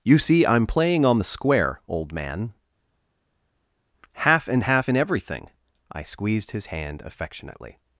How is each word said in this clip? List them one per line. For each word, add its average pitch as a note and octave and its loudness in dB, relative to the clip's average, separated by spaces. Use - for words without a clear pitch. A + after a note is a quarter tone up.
"You C3 6
see, D#3+ 4
I'm A#2 4
playing E3 2
on A#2+ 6
the G#2 2
square, F#2+ 0
old D#2+ -6
man. E2 -6
Half D#3 0
and B2 0
half C3 0
in B2+ 0
everything." C3 -4
I D#2 -10
squeezed G#2 -4
his G#2+ -8
hand D#2 -8
affectionately. - -14